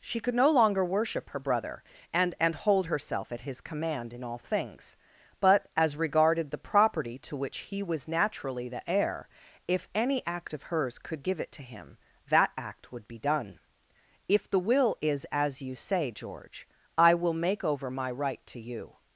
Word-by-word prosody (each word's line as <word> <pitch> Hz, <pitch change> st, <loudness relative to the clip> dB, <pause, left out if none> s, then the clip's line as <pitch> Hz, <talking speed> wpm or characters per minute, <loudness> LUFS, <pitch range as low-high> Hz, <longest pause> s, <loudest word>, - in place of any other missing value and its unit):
She 235 Hz, -, -2 dB
could 245 Hz, +2 st, -2 dB
no 255 Hz, +4 st, +6 dB
longer 220 Hz, -9 st, +5 dB
worship 200 Hz, +5 st, -1 dB
her -, -, -5 dB
brother, -, -, -2 dB, 0.3 s
and 180 Hz, 0 st, +2 dB
and 165 Hz, 0 st, +3 dB
hold 195 Hz, +2 st, +2 dB
herself 150 Hz, -6 st, -2 dB
at 120 Hz, 0 st, -6 dB
his 130 Hz, -1 st, -3 dB
command 150 Hz, -7 st, -5 dB
in 120 Hz, +1 st, -10 dB
all 120 Hz, 0 st, -6 dB
things. -, -, -3 dB, 0.4 s
But, 195 Hz, +1 st, +5 dB
as 160 Hz, -2 st, +4 dB
regarded 160 Hz, 0 st, +3 dB
the 150 Hz, -, -8 dB
property 155 Hz, -, +3 dB
to 145 Hz, -, -4 dB
which 135 Hz, -1 st, -5 dB
he 200 Hz, 0 st, -4 dB
was 165 Hz, -7 st, -3 dB
naturally 160 Hz, -, -1 dB
the 125 Hz, 0 st, -9 dB
heir, 200 Hz, +3 st, 0 dB, 0.4 s
if 185 Hz, 0 st, -1 dB
any 250 Hz, +5 st, 0 dB
act 170 Hz, -1 st, -5 dB
of 150 Hz, +3 st, -8 dB
hers 135 Hz, -7 st, 0 dB
could 160 Hz, -3 st, -8 dB
give 185 Hz, +3 st, -2 dB
it -, -, -5 dB
to -, -, -3 dB
him, 125 Hz, -5 st, -15 dB, 0.3 s
that -, -, +5 dB
act -, -, -10 dB
would 120 Hz, -4 st, -11 dB
be 115 Hz, -1 st, -13 dB
done. 120 Hz, -, -1 dB, 0.7 s
"If 205 Hz, +2 st, +2 dB
the 195 Hz, -, +3 dB
will 240 Hz, +5 st, +3 dB
is 145 Hz, -2 st, 0 dB
as 145 Hz, -2 st, 0 dB
you 130 Hz, -1 st, -7 dB
say, 170 Hz, 0 st, +1 dB
George, 115 Hz, -, -10 dB, 0.3 s
I 170 Hz, 0 st, +9 dB
will 170 Hz, -1 st, +1 dB
make 175 Hz, +5 st, -1 dB
over 140 Hz, -5 st, -1 dB
my 130 Hz, 0 st, -3 dB
right 135 Hz, +1 st, -4 dB
to 120 Hz, -, -4 dB
you." 115 Hz, 0 st, -9 dB
160 Hz, 190 wpm, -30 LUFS, 130-190 Hz, 0.7 s, I